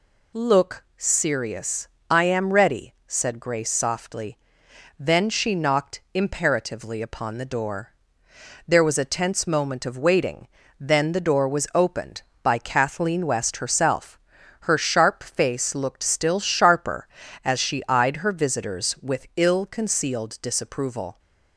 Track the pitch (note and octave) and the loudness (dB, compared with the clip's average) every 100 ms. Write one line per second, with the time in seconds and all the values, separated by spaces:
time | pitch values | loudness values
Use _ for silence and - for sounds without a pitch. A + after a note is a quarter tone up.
0 | _ _ _ A3+ A#3 G3 F3+ - _ _ | _ _ _ -6 4 6 4 -6 _ _
1 | - - E3 C#3 A#2 F2+ - - - _ | -2 0 0 -2 -4 -6 -6 -8 -10 _
2 | _ E3 F3 F#3 F#3+ G3 F#3 A#2 - _ | _ 2 4 0 2 4 4 2 -10 _
3 | _ - C3 A#2 B2 A#2 A2 - A#2+ A2+ | _ -4 -4 -4 -8 -6 -4 -2 -2 -4
4 | - A2+ G#2+ - _ _ _ - - _ | -8 -10 -10 -12 _ _ _ -20 -20 _
5 | C#3 E3 G#3+ - A#3+ F#3 D3+ C3+ - - | 2 2 2 -2 -2 0 2 0 -2 -20
6 | _ F#3+ G3 - E3 A#2+ - A2 A2 A2+ | _ -2 -2 0 0 0 -2 -12 -8 -8
7 | A2 - A2 A2+ B2+ B2 G#2+ G2 A2+ _ | -8 -8 -8 -6 -6 -6 -4 -6 -12 _
8 | _ _ _ - - - - E3+ D#3+ C#3+ | _ _ _ -20 -20 -20 4 4 4 0
9 | C3+ - F#3 G3 - D3+ C#3 B2+ C3 B2 | -2 -2 -2 -2 0 0 0 -6 -8 0
10 | D#3 F#3 A#2+ D2 - _ _ _ C#3 D3+ | 4 4 2 -8 -20 _ _ _ 0 2
11 | D3+ F3+ E3+ C#3 C3+ C#3+ - E3+ F3+ - | 2 0 2 2 2 0 0 2 2 0
12 | C2 - _ _ C3 A#2 - D3+ C3+ - | -10 -16 _ _ 0 0 0 0 0 0
13 | E3+ E3+ E3 A#2 - - B2 - D#3+ G2 | -2 -2 -2 -2 -2 -6 -4 2 2 0
14 | - _ _ _ - _ - D#3 - F3 | -6 _ _ _ -20 _ -2 0 2 4
15 | E3 - - - C#3 B2 - C#3+ C3+ _ | 4 2 -10 0 0 0 -6 -4 -6 _
16 | - - D#3+ F#3+ - - F#3 E3+ - - | -6 -2 -2 -2 -2 4 6 4 0 -8
17 | - - - - C3+ B2+ - C#3 - B2+ | -10 -20 -20 -8 -2 -2 -2 -6 0 2
18 | B2+ D3+ G#3 E3+ C#3+ B2 G#2+ F#2 - - | 2 0 -4 -2 -2 -2 -6 -4 -6 -6
19 | C3 C3 - - F3 F3+ G3 - G#3+ - | -6 -6 -6 0 2 2 -2 -6 -4 -2
20 | C#3+ A#2+ A2+ - - - A2+ - C3+ A#2+ | -2 -4 -8 -10 -6 -6 -6 -6 -6 -6
21 | F#2 - _ _ _ | -10 -12 _ _ _